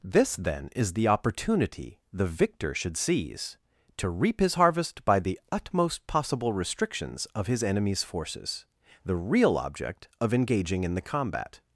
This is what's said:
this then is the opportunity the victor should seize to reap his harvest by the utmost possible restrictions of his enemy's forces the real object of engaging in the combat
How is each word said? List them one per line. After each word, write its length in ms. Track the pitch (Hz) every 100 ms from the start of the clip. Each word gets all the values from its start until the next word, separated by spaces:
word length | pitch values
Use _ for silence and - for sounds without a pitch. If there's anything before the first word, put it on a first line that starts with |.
this 320 | 95 180 262
then 360 | - 87 71 71
is 180 | - 104
the 140 | 95 110
opportunity 920 | 104 120 - - 220 104 - 62 - _
the 140 | 92
victor 480 | 92 82 220 _ 78
should 240 | - 90 78
seize 600 | - 165 71 52 - - _ _ _ -
to 120 | 95
reap 300 | 85 190 -
his 160 | 190
harvest 500 | 175 170 170 165 -
by 140 | - 98
the 200 | 92 92 _
utmost 560 | 208 - 180 170 - -
possible 460 | 160 143 131 120
restrictions 720 | 98 87 - 110 - 67 64 -
of 100 | -
his 160 | 95 123
enemy's 400 | 107 101 101 98
forces 640 | - 90 78 - - - _ _ _ -
the 100 | -
real 440 | 87 92 220 208 78
object 480 | 67 73 62 - - _
of 140 | 113
engaging 500 | 123 123 110 85 92
in 120 | 87
the 100 | 90
combat 560 | - 147 120 58 - - _